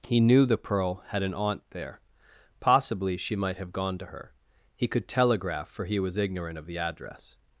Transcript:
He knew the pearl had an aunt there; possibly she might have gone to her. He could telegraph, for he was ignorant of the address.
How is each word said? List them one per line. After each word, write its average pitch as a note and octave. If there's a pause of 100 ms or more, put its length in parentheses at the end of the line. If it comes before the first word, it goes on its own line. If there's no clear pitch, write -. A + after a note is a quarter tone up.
He A#2+
knew B2+
the A#2+
pearl F#2+
had G2
an F#2+
aunt G#2 (100)
there; D2 (580)
possibly G2
she -
might F#2+
have F2+
gone F#2+
to F#2+
her. - (420)
He B2
could A#2+
telegraph, F#2+
for -
he G2+
was F#2
ignorant F2+
of D#2
the E2+
address. E2 (220)